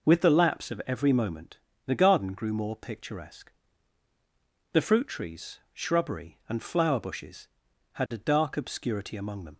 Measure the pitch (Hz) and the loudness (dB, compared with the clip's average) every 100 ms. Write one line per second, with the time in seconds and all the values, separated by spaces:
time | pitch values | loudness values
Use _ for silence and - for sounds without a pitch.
0 | - 175 175 156 170 - - 107 - 127 | 6 6 6 6 4 0 -8 -8 -6 0
1 | 143 127 107 80 82 - _ _ - 127 | 4 4 2 -4 -12 -20 _ _ -4 4
2 | 190 185 95 95 110 107 107 110 - 107 | 6 4 0 -4 -4 -2 -4 -6 -10 -10
3 | - 98 76 - - _ _ _ _ _ | -10 -12 -12 -18 -20 _ _ _ _ _
4 | _ _ _ _ _ _ _ 165 - 226 | _ _ _ _ _ _ _ 0 4 2
5 | - - 87 85 - - _ - - 170 | 2 -8 -8 -8 -14 -18 _ -12 0 0
6 | - 85 82 _ - 113 - 175 165 127 | 0 -8 -10 _ -6 -6 -2 0 2 0
7 | 98 - 82 - - _ _ _ _ - | -2 -10 -14 -18 -20 _ _ _ _ -6
8 | 131 113 147 147 147 - 127 - 123 104 | -4 -4 0 0 0 -4 -8 -6 -4 -4
9 | - 104 101 101 82 | -6 -8 -6 -8 -10